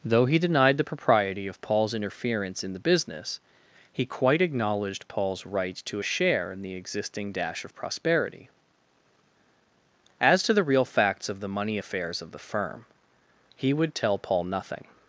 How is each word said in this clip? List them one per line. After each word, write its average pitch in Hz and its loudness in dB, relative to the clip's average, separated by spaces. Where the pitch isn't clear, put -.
Though 113 6
he 151 2
denied 143 4
the 147 0
propriety 101 2
of 92 -10
Paul's 107 2
interference 104 -4
in 95 -6
the 92 -8
business, 95 -2
he 131 -2
quite 139 2
acknowledged 104 -2
Paul's 95 -2
right 92 -2
to 104 -6
a 101 -4
share 107 0
in 95 -10
the 95 -8
existing 101 -8
dash 85 -6
of - -16
prosperity. - -4
As 151 6
to 233 0
the 202 4
real 131 4
facts 101 0
of 98 -6
the 101 -6
money 101 -2
affairs 87 -6
of 82 -12
the 76 -14
firm - -6
he 135 0
would 156 0
tell 104 0
Paul 90 -2
nothing. 92 -6